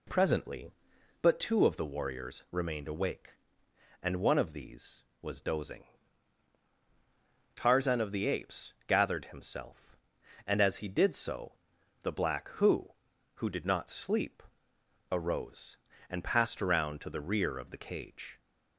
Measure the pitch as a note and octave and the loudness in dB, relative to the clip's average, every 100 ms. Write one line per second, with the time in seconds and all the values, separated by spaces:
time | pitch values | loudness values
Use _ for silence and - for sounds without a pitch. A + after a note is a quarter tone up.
0 | - - F#3 G2 C#2 C2+ A#1+ _ _ _ | -2 2 4 2 0 -8 -10 _ _ _
1 | _ _ E3+ E3 - A3+ B2 E2 D2+ C#2+ | _ _ 4 4 0 4 4 4 -2 -2
2 | C#2 B1+ B1+ - - F2+ E2+ D2+ C#2+ D#2+ | -4 -4 -8 -12 -4 -2 -2 -4 -4 -2
3 | F#2 - - _ _ _ _ _ - - | -2 -2 -16 _ _ _ _ _ -20 -6
4 | F#2 F2+ G#2 D#3 F#2 D2 A1+ A#1+ - - | -4 2 2 2 0 -4 -12 -12 -12 -14
5 | _ _ D#2 C#2 F2 D#2+ C#2+ A#1 - _ | _ _ -8 -4 -2 -2 -4 -12 -16 _
6 | _ _ _ _ _ _ _ _ _ _ | _ _ _ _ _ _ _ _ _ _
7 | _ _ _ _ _ - A#2+ C3 C3+ B2 | _ _ _ _ _ 0 4 4 4 2
8 | G#2 G2 A2+ G#2 - - - _ - G2 | 0 0 0 -2 -4 -12 -12 _ 2 4
9 | G2 E2 - C#2+ - - A#1+ - - - | 4 0 -6 -12 -10 -10 -10 -18 -20 -20
10 | _ _ - - - G2+ G2 - G2+ G2+ | _ _ -20 -14 -2 4 4 2 -2 2
11 | F#3+ - - B1+ A1 _ _ _ _ _ | 2 2 -4 -4 -8 _ _ _ _ _
12 | F#2 D#2 E2 C#2+ - - G3+ A#2 - - | -4 0 0 0 -6 2 4 4 -2 -20
13 | _ _ _ - A2 F2 E2+ F2+ - - | _ _ _ -6 -4 -2 0 0 0 -6
14 | - G#3+ - - - _ _ _ _ _ | 0 -2 -2 -10 -20 _ _ _ _ _
15 | _ F2+ E2 D#2 A#1+ - - - _ - | _ -2 0 0 -2 -10 -12 -14 _ -20
16 | - F2+ - A#2+ A#2 - F#2+ E2+ D2+ D2+ | -8 -6 0 2 2 0 2 2 0 -4
17 | E2+ D2+ D2 G#2+ E2 C2 C2 - - E2+ | -6 -6 -2 0 0 -2 -10 -12 -8 -8
18 | - - - - _ _ _ | -10 -14 -16 -16 _ _ _